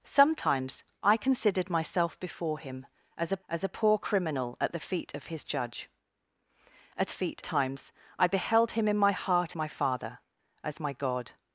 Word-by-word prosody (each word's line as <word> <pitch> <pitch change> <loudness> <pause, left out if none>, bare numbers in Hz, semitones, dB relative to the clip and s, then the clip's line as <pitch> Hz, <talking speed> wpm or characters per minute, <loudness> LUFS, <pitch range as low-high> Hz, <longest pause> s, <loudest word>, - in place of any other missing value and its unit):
Sometimes 280 - +3 0.2
I 205 +1 +7
considered 210 -6 +1
myself 170 0 +1
before 165 -3 -4
Him 130 -2 -10 0.3
as 170 +2 -2
a 195 -1 -2
as 170 +1 -3
a 195 - -2
poor 215 -1 +4
criminal 155 - -1
at - - +1
the 170 - -4
feet 170 +3 -4
of 145 - -8
his 160 -3 -3
judge. 120 -1 -4 1.1
At - - 0
feet - - -3
times 135 0 -1 0.3
I 180 - +5
beheld 225 +5 +3
Him 220 -1 +1
in 210 - +3
my 200 -1 +5
heart 180 -2 +1
my 155 -2 -2
Father, 130 -4 -2 0.4
as 150 +1 -4
my 145 -2 -2
God. 125 -2 -3
170 Hz, 165 wpm, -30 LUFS, 140-200 Hz, 1.1 s, I